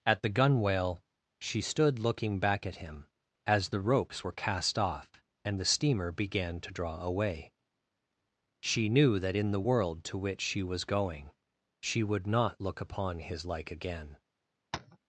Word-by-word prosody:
At 110 -2 +4
the 110 - +2
gunwale 100 -7 +3 0.4
she 110 -1 -2
stood 145 +1 +3
looking 110 -3 -1
back 100 +1 +2
at 95 - -7
him 75 -5 -13 0.4
as 105 -3 +3
the 105 - -2
ropes 125 +6 +1
were - - -5
cast - - 0
off - - -1 0.3
and 100 -2 -2
the 95 - -4
steamer 105 - +3
began 90 -3 -2
to - - -10
draw 85 -2 -5
away. 90 -1 -2 1.1
She 110 -3 +2
knew 125 -4 +6
that 95 +2 -1
in 105 0 +1
the 100 +2 -1
world 100 -10 +1
to - - -6
which 95 -1 -4
she 100 - 0
was 90 -1 -3
going 90 -8 -2 0.5
she 115 - 0
would 105 -2 -1
not 110 -4 +2
look - - -6
upon 95 -4 -5
his 85 +1 -8
like 85 -2 -6
again. 85 -3 -8
100 Hz, 165 wpm, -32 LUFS, 90-110 Hz, 1.1 s, knew